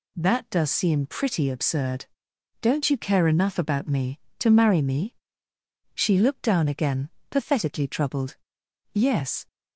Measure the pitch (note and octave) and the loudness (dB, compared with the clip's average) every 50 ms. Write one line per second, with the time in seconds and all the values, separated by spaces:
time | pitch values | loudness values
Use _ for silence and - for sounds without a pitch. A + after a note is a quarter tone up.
0 | _ _ _ F3+ D#3 F3+ A3+ B3 A#3 _ - F3+ D#3 D3 - - - E3+ D#3 D3 | _ _ _ -2 0 0 0 0 -4 _ 0 0 0 0 -2 -2 0 0 0 0
1 | C#3 - - - C#4 C4 - - C#3+ C3+ C3 B2+ - - - D3 C3+ B2+ C3 C3 | -2 -4 -4 -4 -4 -2 0 0 -2 -2 -2 -4 -4 -2 -2 -2 -2 -2 -4 -6
2 | - _ _ _ _ _ _ _ _ _ _ _ - A3 C#4 D4+ C#4+ - D4 A3+ | -10 _ _ _ _ _ _ _ _ _ _ _ 0 0 0 0 0 -2 -2 -2
3 | - - G3 F#3 E3+ D#3+ D#3 E3 F#3+ G3 - - D3+ - D3 C#3 - - C#3+ C3+ | 0 0 2 4 4 4 4 2 2 0 -2 -2 -2 -2 -2 -2 -2 -2 -2 -2
4 | B2+ B2+ C#3 _ - - _ _ - A#3 A3 A3 A3+ A3 G3 D#3+ C#3 C3+ C3 C#3 | -2 -4 -6 _ -16 -20 _ _ 2 4 6 6 6 4 4 2 2 0 0 -2
5 | F3+ A#3 _ _ _ _ _ _ _ _ _ _ _ _ _ _ _ _ _ - | -2 -4 _ _ _ _ _ _ _ _ _ _ _ _ _ _ _ _ _ -4
6 | - - G3 F#3 G#3 C4 C#4+ _ - A#3 F#3+ E3+ D#3 D3 C#3+ - D#3+ C#3+ C3+ C3 | 0 2 2 4 4 2 0 _ -2 0 2 2 2 0 0 0 -2 0 0 -2
7 | C#3 - - - _ _ - C#4 - - C#4+ A#3 - A3 - D3 C#3+ C3+ - - | -4 -6 -10 -20 _ _ -4 -4 0 0 -2 0 0 -4 -2 -4 -4 -4 -2 -4
8 | D3+ C3 - C#3 C3 B2+ - _ _ _ _ _ _ _ _ _ _ _ _ G3+ | -4 -2 -2 -4 -6 -6 -8 _ _ _ _ _ _ _ _ _ _ _ _ 0
9 | A3+ C#4 B3+ D#3+ C3+ - - - - _ _ _ _ _ _ | 0 2 0 -2 -4 -4 -8 -10 -12 _ _ _ _ _ _